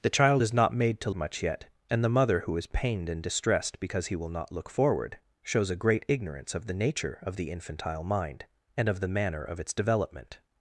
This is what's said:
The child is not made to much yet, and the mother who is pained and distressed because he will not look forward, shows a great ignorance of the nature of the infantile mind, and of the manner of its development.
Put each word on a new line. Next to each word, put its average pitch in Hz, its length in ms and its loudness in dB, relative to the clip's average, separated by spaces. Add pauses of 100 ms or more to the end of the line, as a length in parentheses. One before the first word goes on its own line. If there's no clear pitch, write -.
The - 60 2
child 139 340 6
is 113 120 2
not 117 200 4
made 117 280 0
to 104 140 -4
much 78 280 -6
yet, - 240 -4 (220)
and 117 140 2
the 117 60 4
mother 117 320 6
who 82 160 -2
is 85 100 -2
pained 101 420 0
and 82 140 -4
distressed - 560 0
because 92 300 -4
he 95 80 -2
will 82 120 -4
not 82 220 -6
look 82 180 -8
forward, 113 500 0 (240)
shows 101 280 0
a 90 60 -2
great 110 320 2
ignorance 92 460 -2
of 92 120 -6
the 92 80 -6
nature 98 480 -2
of 95 140 -6
the 82 140 -4
infantile 80 520 -8
mind, 87 440 -4 (300)
and 110 120 0
of 95 120 0
the 92 80 0
manner 95 360 -2
of 87 160 -8
its - 120 -6
development. 104 680 -2 (220)